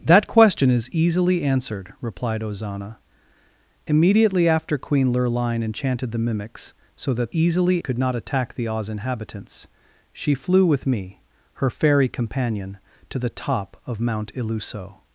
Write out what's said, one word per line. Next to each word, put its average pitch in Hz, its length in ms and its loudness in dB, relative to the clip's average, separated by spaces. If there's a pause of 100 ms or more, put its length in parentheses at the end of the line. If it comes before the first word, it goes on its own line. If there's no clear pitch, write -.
"That 185 220 6
question 202 460 6
is 120 200 0
easily 175 520 2
answered," 127 580 -2
replied 113 400 -4
Ozana. 104 560 -6 (880)
"Immediately 185 640 4
after 160 280 0
Queen 135 360 0
Lurline 120 500 0
enchanted 123 480 -4
the 117 60 -4
Mimics 113 560 -4 (220)
so - 180 -4
that 117 200 -4
easily 175 520 2
could 120 220 -4
not 127 160 0
attack 123 400 -4
the 117 120 -4
Oz 110 220 -4
inhabitants, 107 800 -8 (440)
she - 220 -2
flew 185 320 2
with 147 220 0
me, 95 320 -4 (340)
her 135 160 -2
fairy 143 400 2
companion, 107 680 -4 (320)
to 131 100 -6
the 120 100 -2
top - 560 -4
of 113 140 -6
Mount 110 360 -2
Illuso. 107 680 -6 (140)